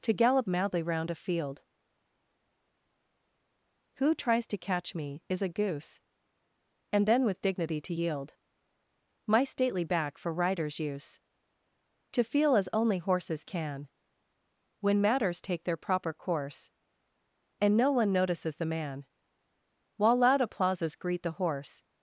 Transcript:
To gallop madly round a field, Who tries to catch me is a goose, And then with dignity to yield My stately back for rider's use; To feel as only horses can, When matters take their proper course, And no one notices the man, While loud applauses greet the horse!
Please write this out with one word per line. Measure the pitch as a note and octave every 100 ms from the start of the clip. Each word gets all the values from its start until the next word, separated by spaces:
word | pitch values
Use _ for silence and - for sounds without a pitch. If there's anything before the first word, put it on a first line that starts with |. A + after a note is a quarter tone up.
To | -
gallop | G3+ A#3 C4+ A3+
madly | F3+ G3 F3+
round | E3 E3 E3
a |
field, | E3 - E3+ C#3+ C#3 _ _ _ _ _ _ _ _ _ _ _ _ _ _ _ _ _ _ _ _ _ _ _
Who | - C#4+
tries | D#4+ - A#3 -
to | G3+
catch | - F3+ -
me | E3 D3 C#3+ _
is | F#3
a | F#3+
goose, | E3+ G#3 D3 - - _ _ _ _ _ _ _ _ _
And | G#3 G#3
then | B3
with | B3 F#3
dignity | F#3+ F#3 D#3+ D#3
to | -
yield | E3+ E3+ C#3+ C#3+ _ _ _ _ _ _ _ _ _ -
My | A3 C#4
stately | - C4 F#3+ E3
back | E3+ D3 -
for | F3
rider's | D#3+ F3 F#3 D3+ -
use; | D3+ C#3 - - _ _ _ _ _ _ _ _ _
To | -
feel | A3+ C#4+ D4+
as | A#3+ F#3+
only | G#3+ A3+ F#3
horses | F3 F3+ - D#3 -
can, | F3 D#3 C#3 C#3+ _ _ _ _ _ _ _ _ _
When | G3+ G3+
matters | G3+ C4 G3+ F3
take | - F3
their | - E3
proper | - F#3 E3
course, | - - E3 C#3+ - - _ _ _ _ _ _ _ _ _
And | G#3 G#3+
no | C4
one | C4 G#3
notices | F#3 F#3 E3+ D#3+
the | -
man, | E3 E3 D3 C3+ C#3 _ _ _ _ _ _ _ _ -
While | G#3+
loud | B3 B3 C#4
applauses | A#3 - F#3 E3+ D#3+
greet | - F3+ F3+
the | E3+ D#3+
horse! | F3+ C#3+ C#3+ - _ _